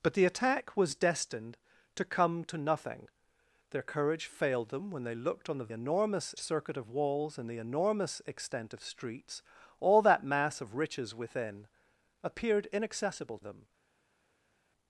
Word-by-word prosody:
But 165 - +3
the 190 -2 +7
attack 255 +11 +2
was 195 -4 +3
destined 120 -9 0 0.4
to 195 - -1
come 170 -2 +2
to 170 - -7
nothing: 155 +1 -2 0.6
"their - - -3
courage 155 +2 0
failed 125 -7 0
them 135 - -6
when 150 -9 -7
they 120 -1 -4
looked 115 +2 -4
on 155 -4 -3
the 115 -2 -8
enormous 170 - 0
circuit 155 -1 -3
of 120 -5 -7
walls 145 +3 -1
and 120 -3 -7
the 115 - -7
enormous 165 - 0
extent 135 -5 -7
of - - -13
streets; - - -9 0.4
all 210 +3 +9
that 215 - +8
mass 145 +2 +1
of 115 - -9
riches 135 -6 -3
within 115 -3 -6 0.6
appeared 215 -3 0
inaccessible 200 - -3
them. 100 -2 -15
150 Hz, 150 wpm, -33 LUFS, 120-180 Hz, 0.6 s, all